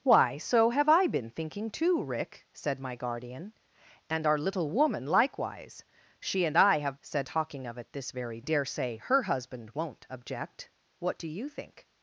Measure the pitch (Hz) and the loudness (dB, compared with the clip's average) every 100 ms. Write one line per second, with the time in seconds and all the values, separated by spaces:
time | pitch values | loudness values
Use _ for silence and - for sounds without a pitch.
0 | 269 190 123 143 - 233 226 247 285 330 | 8 6 6 0 2 4 4 4 6 6
1 | 359 156 113 - 156 202 220 - 339 330 | 4 0 -4 -6 -6 -6 -8 -2 0 2
2 | 139 120 - - _ - 151 131 131 123 | 0 -4 -4 -8 _ -6 -4 -4 -6 -4
3 | 123 120 120 127 196 _ _ _ - - | -4 -4 -8 -10 -12 _ _ _ -20 -20
4 | _ 160 156 151 165 190 151 190 302 147 | _ 0 2 2 2 0 0 2 2 0
5 | 135 185 277 - 110 92 76 - _ _ | 2 2 2 -2 -6 -6 -14 -18 _ _
6 | _ _ - 190 165 156 202 160 143 139 | _ _ -4 0 2 4 4 4 0 -6
7 | - 147 131 160 156 139 127 120 117 143 | -4 -4 -2 -2 -4 -6 -8 -8 -8 -8
8 | - 127 120 117 131 151 139 - 127 113 | -6 -6 -6 -6 -2 0 0 -4 -4 -6
9 | - 262 185 135 - 123 110 143 160 - | -2 0 2 -2 -4 -12 -8 -6 -6 -8
10 | - 127 - 120 143 - - _ _ _ | -14 -14 -8 -8 -8 -12 -20 _ _ _
11 | 175 - 160 160 285 - 87 - _ _ | -6 -4 -8 -8 -8 -10 -14 -18 _ _